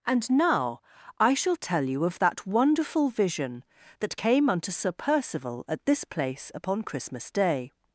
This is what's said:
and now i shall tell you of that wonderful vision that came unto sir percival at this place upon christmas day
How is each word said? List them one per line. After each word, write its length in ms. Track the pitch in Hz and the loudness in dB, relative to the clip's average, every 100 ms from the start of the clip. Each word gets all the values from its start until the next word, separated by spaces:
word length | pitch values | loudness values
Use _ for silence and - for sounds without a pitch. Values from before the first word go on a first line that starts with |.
and 240 | - 254 226 | 2 0 4
now 520 | 262 339 190 123 120 _ - - _ | 4 6 4 0 -4 _ -20 -20 _
i 140 | 226 | 2
shall 220 | 269 370 | 4 0
tell 280 | 349 - 170 | -2 0 0
you 200 | 135 135 | 0 0
of 140 | 170 - | -2 2
that 280 | 180 - 190 | 0 0 -2
wonderful 600 | 214 277 311 302 330 285 | 2 4 4 0 0 0
vision 540 | 226 190 - 131 123 - _ - _ | 0 -2 0 -6 -6 -14 _ -20 _
that 180 | 208 | -8
came 360 | - 226 262 285 | -2 2 4 4
unto 220 | 175 - | 0 -4
sir 200 | - 190 | -4 -4
percival 720 | - - 302 - 151 123 120 - | -4 0 0 0 -6 -6 -8 -6
at 180 | 156 - | -4 0
this 180 | 285 | 0
place 480 | - - 135 131 - | -2 -4 -4 -6 -12
upon 300 | - - 202 | -10 -4 -4
christmas 480 | 214 135 - 123 - | -4 -8 -8 -10 -6
day 400 | 202 190 139 123 _ _ | 0 0 0 -6 _ _